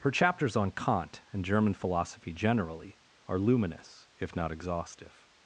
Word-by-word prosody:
Her 140 - +3
chapters 160 -3 +4
on 100 -4 +2
Kant - - -1
and 95 -3 -4
German 105 +1 +4
philosophy 85 -1 -3
generally, 85 -3 -1 0.3
are 95 - 0
luminous 105 -4 +1
if - - -7
not 80 -3 -2
exhaustive. 85 +1 -8
95 Hz, 145 wpm, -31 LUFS, 85-115 Hz, 0.3 s, chapters